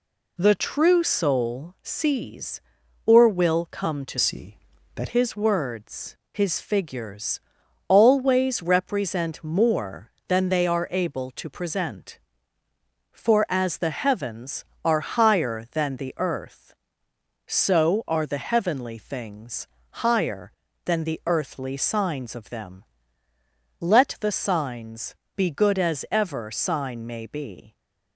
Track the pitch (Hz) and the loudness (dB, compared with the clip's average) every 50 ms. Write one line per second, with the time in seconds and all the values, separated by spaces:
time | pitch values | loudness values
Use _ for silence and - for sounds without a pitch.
0 | _ _ _ _ _ _ _ - 175 208 208 _ - - - 285 311 349 359 349 | _ _ _ _ _ _ _ 2 4 4 4 _ 0 -4 0 4 4 6 6 4
1 | 330 - - - 175 147 135 127 120 117 120 131 147 175 - _ _ - - - | 2 0 -2 0 2 2 2 2 2 0 -2 -6 -10 -12 -16 _ _ -10 -6 -2
2 | - 302 285 247 143 - 107 - - - - - _ _ _ _ _ _ _ _ | 0 0 0 0 -4 -8 -10 -12 -12 -12 -14 -16 _ _ _ _ _ _ _ _
3 | _ - 226 233 240 226 190 175 180 165 160 170 170 _ - - 190 170 147 143 | _ 8 10 10 10 8 6 4 2 4 4 2 -2 _ -8 -4 -2 -2 -2 -2
4 | 135 - - 135 - - - - - 98 - _ _ _ _ _ _ _ _ - | -6 -6 -4 -4 -4 -4 -4 -8 -12 -14 -18 _ _ _ _ _ _ _ _ -6
5 | - - - 240 247 226 - 208 208 220 208 175 143 123 117 110 110 - - - | -6 0 2 0 0 0 -2 0 0 2 2 2 0 -4 -6 -8 -12 -16 -14 -14
6 | - - - _ _ _ _ - 202 185 - - - - 208 202 175 151 - 123 | -14 -14 -16 _ _ _ _ -2 0 0 0 -6 -4 -2 -2 -2 -2 -2 -6 -8
7 | 113 104 98 104 - - - - _ _ _ _ _ _ _ _ _ _ 190 202 | -6 -8 -10 -10 -8 -8 -8 -8 _ _ _ _ _ _ _ _ _ _ 6 8
8 | 220 247 277 269 247 269 254 254 262 262 240 - 170 165 180 180 - - 202 202 | 8 8 6 6 2 2 2 2 2 0 -2 -4 0 2 2 2 2 0 -4 -2
9 | 202 175 - 180 170 165 156 - - 156 160 185 226 240 202 135 104 95 95 80 | -2 -2 -2 -2 -2 -2 -4 -6 -6 -2 2 2 2 4 2 0 -2 -4 -8 -12
10 | 110 _ _ _ _ - 185 185 190 185 180 180 175 175 170 170 170 - - 190 | -16 _ _ _ _ 0 2 2 2 2 2 2 2 2 2 0 0 -2 -2 -2
11 | 180 165 - 135 131 127 _ - - 147 _ - 180 165 - 196 175 147 107 95 | -2 -2 -2 -4 -6 -6 _ -10 -10 -10 _ -6 -8 -4 -4 -4 -4 -4 -6 -10
12 | - - - _ _ _ _ _ _ _ _ _ _ _ _ _ _ _ _ _ | -16 -20 -20 _ _ _ _ _ _ _ _ _ _ _ _ _ _ _ _ _
13 | _ _ _ - - - 220 208 - - 175 185 190 185 - - - 160 147 - | _ _ _ -4 2 4 4 4 4 2 0 0 0 0 -2 -2 -4 -4 -4 0
14 | - 277 262 185 151 117 110 113 120 135 - - - _ _ _ - 165 160 151 | 0 0 0 0 -2 -8 -8 -10 -12 -12 -12 -14 -14 _ _ _ 0 2 2 2
15 | - - - 240 226 220 214 185 143 120 113 110 117 _ _ 156 151 143 135 123 | 0 -2 0 4 4 4 4 2 0 -2 -4 -6 -8 _ _ -2 -2 -2 -2 -6
16 | 139 131 - - 185 180 151 104 82 - - _ _ _ _ _ _ _ _ _ | -6 -8 -4 -4 -2 -2 -2 -4 -6 -12 -18 _ _ _ _ _ _ _ _ _
17 | _ _ _ _ _ _ _ _ _ - - - - - 185 165 156 160 190 220 | _ _ _ _ _ _ _ _ _ -6 -4 -2 0 2 4 4 4 4 2 0
18 | - - 160 156 156 139 147 139 - - 233 240 196 185 151 135 123 117 113 110 | -2 -2 -2 -2 -2 -4 -6 -8 -4 0 0 0 0 0 -4 -4 -6 -8 -10 -10
19 | - _ 143 127 117 107 104 107 110 120 - - - _ _ _ _ _ - - | -10 _ -8 -8 -8 -8 -12 -14 -14 -12 -10 -12 -12 _ _ _ _ _ -12 -2
20 | - 240 240 220 175 127 101 95 95 98 _ _ _ _ _ _ _ - 170 165 | 0 0 2 2 0 -2 -4 -8 -12 -16 _ _ _ _ _ _ _ -2 -2 0
21 | 160 151 156 - _ - 175 160 143 - - - 131 135 135 135 - - - 214 | 0 -4 -4 -4 _ 0 0 0 0 -4 -10 -8 -8 -6 -4 -4 -4 -2 0 0
22 | 202 180 151 131 127 117 - 120 110 - 123 113 104 90 90 95 - _ _ _ | 0 0 -2 -4 -6 -8 -10 -12 -10 -8 -8 -8 -8 -10 -12 -18 -20 _ _ _
23 | _ _ _ _ _ _ _ _ _ _ _ _ _ _ _ _ 175 170 202 240 | _ _ _ _ _ _ _ _ _ _ _ _ _ _ _ _ 0 4 4 4
24 | 277 - - - - 214 - - - 214 185 160 147 131 120 120 113 113 113 107 | 4 4 -2 -4 -4 -4 -4 -4 -2 -2 -2 0 -2 -4 -6 -8 -10 -12 -12 -12
25 | - - - _ _ _ _ - 190 175 139 - 208 202 196 190 180 170 156 - | -14 -14 -16 _ _ _ _ -2 -2 -2 2 2 2 2 2 2 0 0 0 -4
26 | - - - 214 214 170 151 123 110 110 - - - - 170 147 139 131 123 117 | -6 -2 0 -2 0 0 -4 -6 -6 -6 -6 -6 -4 -2 -2 -2 -2 -4 -6 -8
27 | 113 117 120 117 113 110 - 147 147 113 92 - - 101 _ _ _ _ _ _ | -8 -8 -8 -8 -8 -8 -8 -8 -8 -8 -10 -14 -18 -20 _ _ _ _ _ _
28 | _ _ _ | _ _ _